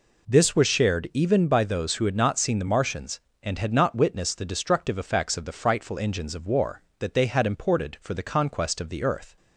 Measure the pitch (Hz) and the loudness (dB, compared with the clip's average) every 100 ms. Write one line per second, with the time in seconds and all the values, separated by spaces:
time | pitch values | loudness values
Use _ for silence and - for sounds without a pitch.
0 | _ _ - 131 170 165 135 - 117 85 | _ _ 4 4 6 4 2 4 2 2
1 | - 131 175 202 165 127 104 92 80 - | -2 -2 2 4 4 2 2 0 -2 0
2 | 107 98 123 - - 107 92 113 131 76 | 0 2 0 0 -2 0 2 0 0 -6
3 | 67 - _ _ 104 92 107 120 175 113 | -10 -14 _ _ -8 -4 0 2 2 2
4 | - 98 87 - 90 90 - 180 - 95 | 0 0 -6 -6 -6 -6 -2 -2 0 -6
5 | - 101 85 - 87 - 120 113 - 85 | -2 -2 0 -6 -8 -2 0 0 -4 -4
6 | 107 92 76 85 87 131 67 - _ _ | -4 -4 -6 -8 -2 -2 -2 -6 _ _
7 | 104 - 127 131 110 104 - 175 73 - | -4 0 0 0 0 -2 0 0 -2 -10
8 | - 85 - 156 143 - 82 - 82 82 | -8 -8 -2 -2 -2 -2 -4 -4 -6 -4
9 | 131 - - _ _ | -4 -4 -10 _ _